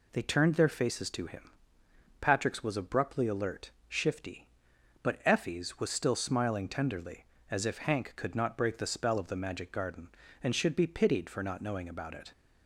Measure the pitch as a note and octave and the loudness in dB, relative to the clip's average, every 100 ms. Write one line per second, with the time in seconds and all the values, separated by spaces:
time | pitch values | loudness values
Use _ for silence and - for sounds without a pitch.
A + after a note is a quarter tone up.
0 | _ B2 - D3 D#3+ D#3+ D#3 - A#2+ - | _ -4 0 4 4 6 4 4 0 0
1 | F#2 - E2+ - - - _ _ _ - | -6 -6 -8 -10 -18 -20 _ _ _ -20
2 | - - - C#3 C3+ - A2+ G2+ F2+ B2 | -20 -2 4 4 4 -2 -4 -4 0 0
3 | C#3 - A#2 G2 G2+ - - _ - - | 0 0 0 0 -2 -4 -14 _ -8 0
4 | D#3+ - F#2 - - _ _ _ _ _ | 0 -2 -12 -14 -20 _ _ _ _ _
5 | C3 - - A2+ - F2 F2+ - A2 - | -4 2 4 4 2 -6 -8 -6 -4 0
6 | C#3+ A#2 - B2+ A#2+ G#2+ F#2+ - C#3 F#2+ | 0 0 2 2 2 0 -2 -2 -2 -2
7 | E2+ - _ _ - G2+ G#2+ - - C#3+ | -8 -14 _ _ -6 -2 -2 -2 0 0
8 | G#2+ - G2 A#2 A2+ - A#2 - G#2 - | -2 -8 -4 -2 -2 0 0 0 -6 0
9 | A#2+ A2 F2+ F#2 F#2+ F2+ F2 G#2+ F#2 E2+ | 0 0 -2 -4 -4 -4 -6 -4 -4 -6
10 | E2+ - - - C3 A#2+ E3+ D3+ E3 - | -16 -20 -20 -4 -2 2 0 2 0 4
11 | A3 G#2 E2+ - G2 F#2 G#2 G2 F2 E2+ | 2 2 -2 -6 -4 -4 -4 -4 -6 -8
12 | E2 - - _ _ _ | -8 -10 -14 _ _ _